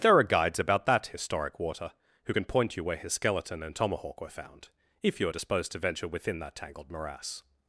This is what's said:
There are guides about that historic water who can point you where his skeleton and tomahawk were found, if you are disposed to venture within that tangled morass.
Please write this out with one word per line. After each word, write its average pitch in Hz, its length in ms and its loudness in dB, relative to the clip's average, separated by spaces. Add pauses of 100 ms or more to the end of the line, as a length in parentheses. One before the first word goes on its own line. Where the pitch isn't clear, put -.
There 214 160 8
are 139 60 8
guides 87 340 4
about 98 300 2
that 123 200 4
historic - 520 -4
water 85 320 -4 (340)
who - 80 -4
can 104 140 2
point 120 320 2
you 85 80 -4
where 82 180 -2
his 85 120 -4
skeleton 90 500 -2
and 78 100 -10
tomahawk 98 460 -2
were 78 80 -10
found, - 400 -16 (340)
if 208 160 0
you 92 100 0
are 78 120 -2
disposed - 340 -2
to - 80 -8
venture 87 300 -2
within 85 320 -4
that 73 160 -12
tangled 73 340 -14
morass. 76 520 -10 (260)